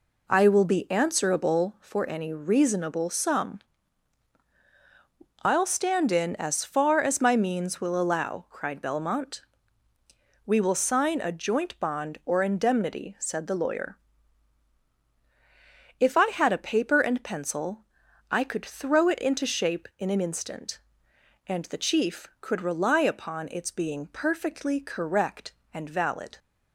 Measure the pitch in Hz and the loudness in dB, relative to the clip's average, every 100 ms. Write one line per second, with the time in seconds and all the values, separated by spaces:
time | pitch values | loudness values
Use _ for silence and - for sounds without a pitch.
0 | _ _ _ 190 208 202 185 185 - 190 | _ _ _ 6 8 8 4 2 0 0
1 | 311 - 190 180 156 165 185 - - 202 | 2 2 2 2 2 2 0 -4 -6 -4
2 | - 160 160 156 151 240 285 196 160 165 | -4 -6 -6 -6 2 4 4 2 -2 -4
3 | 170 - 349 262 - 202 _ _ _ _ | -4 -2 0 0 -2 -10 _ _ _ _
4 | _ _ _ _ _ _ _ _ _ - | _ _ _ _ _ _ _ _ _ -20
5 | _ _ - _ 185 302 381 - 370 370 | _ _ -20 _ 0 2 0 -2 0 0
6 | 285 170 170 175 156 - - - 196 208 | 2 2 0 -4 -4 -4 -2 0 4 4
7 | - - 247 240 190 180 180 - 175 180 | 2 2 2 4 2 -2 -4 -4 -2 0
8 | 175 170 - 180 _ - 143 139 139 151 | 0 0 -2 -8 _ -10 -10 -6 -6 -4
9 | 160 247 269 - _ _ _ _ _ _ | -2 -4 -6 -14 _ _ _ _ _ _
10 | _ _ _ _ - 214 190 185 - 254 | _ _ _ _ 0 2 2 0 0 0
11 | 294 320 170 165 - 233 349 - 170 151 | 0 -2 -4 -6 -2 -2 -2 -4 -4 -4
12 | 151 151 - 180 196 196 226 254 175 - | -8 -10 -2 0 2 2 2 2 0 -6
13 | - - - 160 160 185 160 - - - | -12 -10 -6 -6 -4 -2 -2 -4 -8 -14
14 | _ _ _ _ _ _ _ _ _ _ | _ _ _ _ _ _ _ _ _ _
15 | _ _ _ _ _ _ - - - _ | _ _ _ _ _ _ -20 -20 -20 _
16 | 254 320 427 - 285 180 - 220 226 294 | 4 6 4 4 2 2 0 0 4 2
17 | - 247 - 160 143 147 160 220 _ _ | 4 -2 -4 -6 -6 -6 -6 -8 _ _
18 | _ _ _ 202 262 - - - 269 302 | _ _ _ -2 -2 -6 -8 -10 2 4
19 | 339 339 269 277 269 - 170 170 - _ | 4 2 0 0 -2 0 -2 -2 -10 _
20 | 185 196 175 165 - - - - _ _ | -2 0 0 -4 -8 -10 -12 -14 _ _
21 | _ _ _ _ - 180 165 - - 320 | _ _ _ _ -6 -6 -4 -6 0 2
22 | 180 - - _ - 190 180 165 202 311 | 0 -4 -20 _ -4 -2 -2 0 2 4
23 | 185 190 - 160 156 175 - - 160 143 | 2 -2 -8 -8 -8 -8 -8 -6 -4 -4
24 | 156 - 302 320 320 - 285 285 277 - | -8 -4 -4 -2 -6 -4 -4 -4 -6 -6
25 | 160 196 170 - - _ _ 165 151 160 | 0 0 0 -6 -20 _ _ -12 -6 -2
26 | 160 - - - _ _ _ | -2 -2 -10 -16 _ _ _